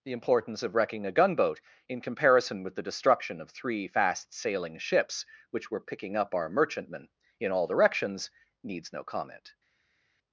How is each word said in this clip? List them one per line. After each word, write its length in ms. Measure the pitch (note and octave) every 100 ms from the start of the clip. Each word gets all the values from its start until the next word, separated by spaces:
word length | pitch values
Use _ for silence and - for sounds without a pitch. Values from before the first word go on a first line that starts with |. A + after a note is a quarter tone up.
The 80 | C3+
importance 520 | A#2+ - B2 A2+ G#2+
of 140 | A2+
wrecking 300 | A2 G#2+ A2
a 60 | G2+
gunboat, 500 | F#2+ F#3+ C#3 F2+ D#2 _ _ _
in 140 | B2+
comparison 640 | B2+ A#2 C#3+ B2+ - G2+
with 120 | F#2
the 80 | -
destruction 580 | F2+ - C3+ A#2+ - F2
of 100 | D#2
three 360 | - C3 A2
fast 480 | F#2+ A#2 G2 F2 -
sailing 440 | - A#2 G2 E2+ D#2+
ships, 460 | - F3+ - - - - _
which 200 | A2+ -
were 100 | G2
picking 340 | - - G2
up 200 | G#2 G2
our 140 | F2+ D#2+
merchantmen, 600 | G#2+ D#3 - E2+ D#2 C#2 _ _ _
in 120 | G2+
all 160 | F#2 E2+
directions, 640 | A2+ G#3 - G#2 F#2+ - _ _ _
needs 300 | - F2 -
no 100 | D2
comment. 520 | - G2+ C#2 - - _ _ _ _ _ _ _ _